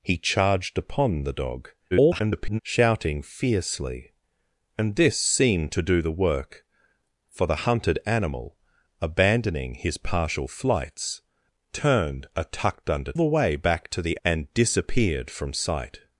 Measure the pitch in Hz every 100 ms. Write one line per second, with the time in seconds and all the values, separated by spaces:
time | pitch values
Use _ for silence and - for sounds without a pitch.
0 | - 87 - - 98 95 90 - - -
1 | 135 78 71 67 65 62 - _ _ 90
2 | 147 - 107 98 - 110 - - 117 110
3 | 82 73 - - 131 104 - - 67 64
4 | - _ _ _ _ _ _ - 110 104
5 | 160 - - - 131 92 78 - 85 87
6 | 80 80 92 69 65 - _ _ _ _
7 | _ _ _ - 87 76 120 117 - 80
8 | - 113 85 65 - _ _ _ _ _
9 | 82 80 95 117 110 76 64 62 85 -
10 | - 87 80 - 67 - 131 101 62 -
11 | - - _ _ _ _ _ - 147 123
12 | 78 67 - - 82 - 101 - - 73
13 | 69 160 160 156 110 73 85 82 - -
14 | 82 - 87 80 73 113 113 - - -
15 | 104 69 - - 71 - - 78 60 -
16 | _